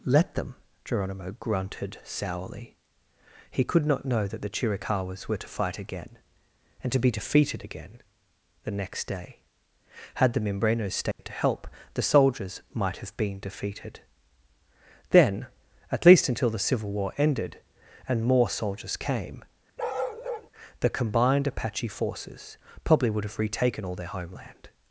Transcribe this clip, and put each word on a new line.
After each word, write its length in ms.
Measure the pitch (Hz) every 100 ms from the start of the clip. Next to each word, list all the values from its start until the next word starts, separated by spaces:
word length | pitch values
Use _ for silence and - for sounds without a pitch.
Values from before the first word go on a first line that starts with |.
"Let 280 | - 139 180
them," 220 | - 71 - _ _
Geronimo 520 | - 113 95 95 90
grunted 640 | 104 117 98 95 - 98 -
sourly. 720 | - - 98 90 95 101 120 _ _ _ _ _ _ - -
He 120 | -
could 220 | - 170
not 200 | 147 139
know 220 | 139 117 101
that 140 | 107
the 80 | 101
Chiricahuas 760 | - 117 101 - 101 92 92 -
were 100 | 107
to 100 |
fight 320 | - - 92 90
again, 420 | 98 90 - - _ _ _ _ _ _
and 120 | 127
to 60 | 123
be 120 | 123
defeated 540 | 107 - 147 147 -
again, 360 | - - 78 - - _ _ _ _ _
the 80 | -
next 360 | 101 98 - -
day. 340 | 92 87 - _ _ _ _ _ - -
Had 180 | - 131
the 60 | 117
Mimbrenos 540 | 107 98 110 113 101
stayed 320 | - - -
to 80 | -
help, 340 | - 139 - - - -
the 60 | -
soldiers 600 | - 147 135 123 95 - _
might 240 | 113 98 -
have 200 | 98 -
been 220 | 104 98
defeated. 600 | 98 - 104 101 - - _ _ _ _ _ _ _ _ - - _
Then, 380 | 180 123 98 127 _ _ _ -
at 140 | 131
least 240 | 170 180 -
until 200 | 117 120
the 100 | 110
Civil 320 | - 117 104
War 200 | 101 98 -
ended 420 | 151 123 92 - _ _ - - -
and 160 | 120
more 260 | 117 131 113
soldiers 460 | - 104 98 98
came, 480 | - - 123 90 120 - _ _ - 494 494 - 453 494 453 - - - -
the 100 | 120
combined 560 | - 117 110 123 139 139
Apache 420 | - 110 - 110
forces 680 | - 107 101 - - - - - -
probably 280 | - 151 120
would 140 | 107
have 140 | 101 -
retaken 480 | 110 - 127 117 95
all 100 | 90
their 120 | 85
homeland. 640 | 95 87 92 - - - _ _